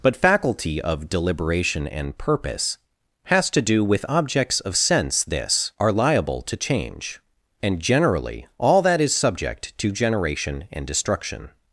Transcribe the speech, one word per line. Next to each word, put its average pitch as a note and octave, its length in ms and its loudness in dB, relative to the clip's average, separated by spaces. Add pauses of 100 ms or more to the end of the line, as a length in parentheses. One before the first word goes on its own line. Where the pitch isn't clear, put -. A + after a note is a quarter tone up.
But C3 140 4
faculty C3 640 2
of D2+ 280 -2
deliberation E2+ 760 0
and C#2+ 300 -6
purpose - 600 -2 (480)
has F#3 260 2
to D3 100 2
do A2 220 4
with G2+ 240 2
objects C#3+ 540 0
of G2 160 -4
sense - 480 0
this - 540 -2
are A2 120 4
liable G2+ 520 2
to - 140 -6
change, - 640 -6 (400)
and F#2+ 200 -2
generally E2 640 0 (120)
all E3 240 6
that F3 180 4
is D3 120 2
subject - 680 -2
to G#2+ 120 0
generation F2 800 -2
and C#2+ 160 -8
destruction. - 640 -4 (240)